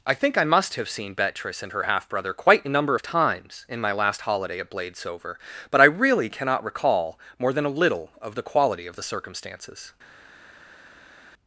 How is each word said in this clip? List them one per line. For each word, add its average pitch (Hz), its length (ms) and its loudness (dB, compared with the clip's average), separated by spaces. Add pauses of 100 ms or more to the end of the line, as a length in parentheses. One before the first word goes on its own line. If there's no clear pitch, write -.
I 139 120 2
think 277 200 0
I 185 80 2
must 165 320 2
have 113 140 -6
seen 101 240 -8
Beatrice 98 480 -4
and 98 120 -12
her 101 100 -4
half 98 260 -2
brother 95 240 -4
quite - 320 4
a 143 40 -4
number 143 260 0
of 117 100 -2
times 117 640 -2
in 117 140 -8
my 104 100 0
last 101 300 0
holiday 95 400 -2
at 87 100 -10
Bladesover, 90 640 -8 (360)
but 135 100 6
I 139 40 12
really 180 440 4
cannot 131 340 -2
recall 101 560 0 (180)
more 127 140 2
than 147 140 0
a 143 40 0
little 135 420 0 (100)
of 110 140 -10
the 117 80 -6
quality 104 440 2
of 87 80 -12
the 101 80 -10
circumstances. - 920 -12 (1500)